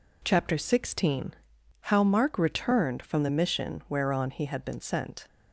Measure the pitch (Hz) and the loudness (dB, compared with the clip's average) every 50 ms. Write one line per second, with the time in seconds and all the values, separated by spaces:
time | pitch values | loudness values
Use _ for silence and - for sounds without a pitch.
0 | _ _ _ _ - - 202 175 - - 170 151 - - 247 247 - - - - | _ _ _ _ -2 2 2 2 2 0 -2 -2 2 2 0 0 0 -4 -4 0
1 | - 156 139 131 - - - - _ _ - _ _ - - _ - - 208 202 | 0 2 2 0 -4 -8 -12 -14 _ _ -20 _ _ -20 -20 _ -2 2 4 4
2 | 202 202 196 214 254 302 - - 165 156 - - - - 247 240 170 135 123 127 | 6 4 4 4 2 0 2 0 0 0 0 -2 0 2 2 2 2 0 -2 -6
3 | - - - 151 147 139 143 151 175 - - - 110 71 - - - - 147 143 | -6 -2 0 0 2 2 2 2 0 0 0 -4 -4 -6 -6 -8 -6 -4 -2 0
4 | 139 135 139 131 131 131 - - 151 139 147 131 - 135 117 117 - - - 135 | 0 0 0 0 -2 -4 -4 -6 -6 -4 -4 -6 -6 -8 -8 -8 -6 -4 -4 -4
5 | - - - - - _ _ _ _ _ | -4 -6 -10 -16 -18 _ _ _ _ _